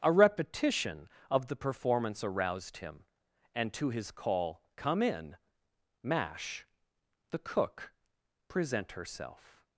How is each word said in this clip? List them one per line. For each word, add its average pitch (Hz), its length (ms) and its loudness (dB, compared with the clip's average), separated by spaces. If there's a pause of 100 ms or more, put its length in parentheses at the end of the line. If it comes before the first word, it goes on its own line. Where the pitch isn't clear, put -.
A 160 100 6
repetition 175 960 4 (220)
of 131 180 2
the 139 80 -4
performance 120 680 0
aroused 92 540 -2
him, 78 280 -12 (480)
and 113 200 -2
to 147 160 -2
his 113 220 -4
call, 90 640 -4
"Come 165 260 -2
in," 87 360 -4 (640)
Mash, - 640 -4 (640)
the 165 80 -4
cook, - 540 -2 (540)
present 123 460 -2
herself. - 720 -12 (120)